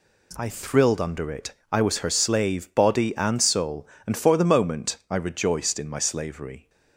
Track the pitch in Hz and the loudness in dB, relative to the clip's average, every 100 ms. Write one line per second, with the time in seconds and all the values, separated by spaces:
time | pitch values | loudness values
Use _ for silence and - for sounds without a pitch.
0 | _ _ _ - 117 - - 135 131 101 | _ _ _ -10 -8 -8 2 4 6 2
1 | 85 82 78 71 - _ _ 110 107 - | -2 -4 -6 -8 -12 _ _ 2 2 0
2 | 85 - - 110 101 92 - - 104 110 | -2 -2 0 2 0 -2 -2 4 4 4
3 | 113 - 101 120 - 101 80 76 - - | -2 -2 -2 0 0 0 -4 -8 -14 -14
4 | - 110 160 160 175 151 90 78 - - | -8 2 4 4 4 4 2 -4 -6 -10
5 | _ 95 85 85 95 80 - - 76 76 | _ -4 -4 -2 0 0 -4 -6 -8 -6
6 | - 78 78 71 67 65 _ _ _ | -4 -4 -8 -10 -14 -14 _ _ _